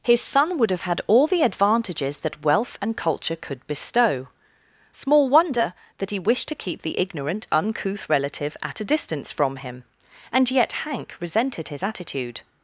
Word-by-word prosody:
His 240 0 +5
son 305 +8 +2
would 225 -7 +2
have 180 - -1
had 175 -2 -1
all 250 +8 +6
the 350 -2 +2
advantages 200 - +1
that 150 -1 -6
wealth 155 +11 +2
and 225 +3 -3
culture 165 0 -1
could 140 -5 -10
bestow. 150 - +2 0.6
Small 285 -1 +3
wonder, 275 - +4 0.3
that 195 - -3
he 205 - -2
wished 230 +7 +1
to 310 - -2
keep 180 - -6
the 160 - -5
ignorant, 180 +2 -2
uncouth 200 +3 -1
relative 145 0 -1
at - - -5
a - - -3
distance 205 - -1
from 135 0 0
him, 125 -2 -10 0.5
and 260 0 +4
yet 255 -3 +3
Hank 295 -6 -7
resented 175 - -1
his 150 +3 -7
attitude. 140 - -4
195 Hz, 170 wpm, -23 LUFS, 150-245 Hz, 0.6 s, all